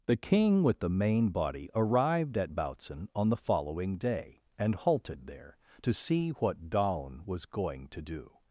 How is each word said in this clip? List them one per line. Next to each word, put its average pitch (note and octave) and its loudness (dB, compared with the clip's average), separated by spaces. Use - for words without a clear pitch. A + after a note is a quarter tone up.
The A#2+ 4
king G3+ 4
with A#2+ 4
the F2+ 0
main G#2 4
body D2 -2
arrived B2+ 2
at D#2+ -2
Bautzen D2 -6
on G#2 2
the A#2 4
following E2+ -2
day, G#2+ -4
and G#2+ 2
halted D#2 -2
there, C#2+ -14
to A#2+ 2
see E3 0
what E2+ -2
Daun E2 0
was F#2 -4
going C#2 -4
to E2 -10
do. D#2 -10